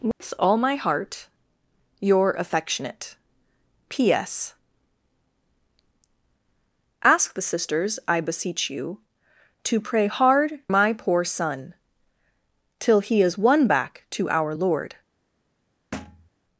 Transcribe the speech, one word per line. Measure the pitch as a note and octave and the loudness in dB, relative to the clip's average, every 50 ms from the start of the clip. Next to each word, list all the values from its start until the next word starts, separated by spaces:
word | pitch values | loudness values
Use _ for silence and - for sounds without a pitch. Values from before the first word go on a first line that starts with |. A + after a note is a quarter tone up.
With | - A3 - _ - - - - | -2 -4 -4 _ -10 -12 -4 0
all | - F#3 G#3+ | 2 2 2
my | A3+ A#3+ C4 C#4+ | 2 0 -2 -4
heart, | C#4 - F3 D3 C#3+ G3 _ - - - _ _ _ _ _ _ _ _ _ _ _ _ _ _ _ | -4 -4 -4 -4 -4 -4 _ -14 -18 -18 _ _ _ _ _ _ _ _ _ _ _ _ _ _ _
your | - G3 G3 F#3+ F#3+ G3 | 2 4 4 4 4 2
affectionate, | - - F3+ - - D#3+ D#3+ - - - C3+ - - _ - - - _ _ _ _ _ _ _ _ _ _ _ _ _ _ | 0 -2 -4 -2 -4 -4 -2 -4 -8 -8 -8 -10 -12 _ -16 -18 -18 _ _ _ _ _ _ _ _ _ _ _ _ _ _
P | _ - - B3+ G3 | _ -2 0 2 2
S | C#3+ - - - - - - - - _ _ _ _ _ _ _ _ _ _ _ _ _ _ _ _ _ _ _ _ _ _ _ _ _ _ _ _ _ _ _ _ _ _ _ _ _ _ _ _ _ _ _ _ _ _ _ _ _ - | 2 2 0 -4 -6 -6 -6 -8 -12 _ _ _ _ _ _ _ _ _ _ _ _ _ _ _ _ _ _ _ _ _ _ _ _ _ _ _ _ _ _ _ _ _ _ _ _ _ _ _ _ _ _ _ _ _ _ _ _ _ 4
Ask | B3 D#4 F4 - - - | 4 4 4 2 -4 -4
the | - | -8
Sisters, | - - - F3 - - D3+ D#3 F3+ G#3+ G#3+ - _ | -4 -4 -4 -4 -4 -2 -2 -2 -2 -2 -6 -6 _
I | - E3+ E3 | -2 -2 0
beseech | D#3+ E3+ D#3+ - - F#3 E3+ - - | 0 -4 -6 -4 -6 -6 -4 -6 -6
you, | - C3+ C3 C3+ D3+ G#3 - _ _ _ _ _ _ _ _ _ _ _ _ _ | -6 -6 -8 -8 -8 -10 -12 _ _ _ _ _ _ _ _ _ _ _ _ _
to | - A#3 A3 | -2 -2 -2
pray | G#3+ - - A3 G#3 | -2 0 0 0 0
hard | G#3 - - C4 B3+ C4+ C#4 D4+ D4+ D#4 C#4 _ | 0 0 2 4 4 4 4 2 0 -4 -12 _
my | - F#3+ G3 G3+ G#3+ | 0 2 2 2 2
poor | A3+ A3 - G3+ F3 F3 F3 | 0 -2 -2 0 0 0 0
son | - - - F3 D#3 C#3 C3+ C3 E3 - _ _ _ _ _ _ _ _ _ _ _ _ _ _ _ _ _ _ _ _ | -2 -4 -2 -2 -4 -4 -6 -12 -16 -20 _ _ _ _ _ _ _ _ _ _ _ _ _ _ _ _ _ _ _ _
till | _ - - A3 G#3 | _ 2 4 4 4
he | G3 - A3 G#3 | 4 2 2 4
is | F#3 F3+ E3+ | 4 2 2
won | G#3 F#3+ A#3+ C#4+ D#4 C#4+ | 2 2 4 4 4 4
back | G3 D3+ C3+ B2+ - _ - _ _ | 4 2 0 0 -4 _ -20 _ _
to | - - F#3+ | -6 -4 -4
Our | - - D#3+ D#3 D3+ | -2 0 -2 -2 -2
Lord. | D#3 D#3 F3+ F#3+ D#3+ C#3+ - - - _ _ _ _ _ _ _ _ _ _ _ _ _ _ _ _ _ _ _ - - - - - _ _ _ _ _ _ _ _ | -4 -2 0 0 0 -2 -4 -8 -16 _ _ _ _ _ _ _ _ _ _ _ _ _ _ _ _ _ _ _ -12 -12 -12 -16 -20 _ _ _ _ _ _ _ _